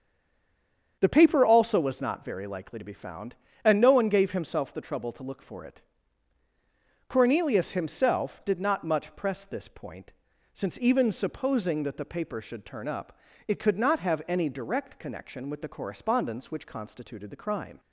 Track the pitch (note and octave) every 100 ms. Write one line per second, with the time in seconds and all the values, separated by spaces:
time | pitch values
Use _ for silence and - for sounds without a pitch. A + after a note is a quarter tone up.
0 | _ _ _ _ _ _ _ _ _ _
1 | - C#4+ E4 D4+ B3 A#3 A3 G3 C#3 C3
2 | B2+ F#2+ - F#2+ G2 F#2+ F#2+ A2+ G2 G2+
3 | F#2+ E2+ A2 - _ _ G#3+ G#3 B3 C4+
4 | A3 G3+ F#3+ F#3+ D#3+ D#3+ C3+ - - C#3
5 | A#2+ - C3+ C3+ - G2+ D#2 - _ _
6 | _ _ _ _ _ _ _ _ _ _
7 | _ B3+ B3 D4+ D#4+ G#3 - F#3 D#3+ -
8 | C4 G#2+ G#2+ - - F3 G3 G3 E3 D#3
9 | - - G3 F3+ - A2+ - - F#2 E2+
10 | - _ _ _ _ - F#3+ - A#3+ C4
11 | A#3+ - F#3 - C4+ C4 F3+ D3+ C#3+ C3+
12 | D3 E3+ D#3+ A2+ - A2 - B2 B2 A#2+
13 | - _ _ _ - G#3 G#3+ F#3 B3 D#4+
14 | F3+ D#3 - F3+ D#3 C3 A#2 B3 - -
15 | D3+ G#2 - B2+ C3+ D3 D3 - G#2 A2+
16 | - B3 C#3+ A2+ - D#3 - A#2+ G#2+ -
17 | A#2 A2 G2+ - - G3+ F2+ D#2+ _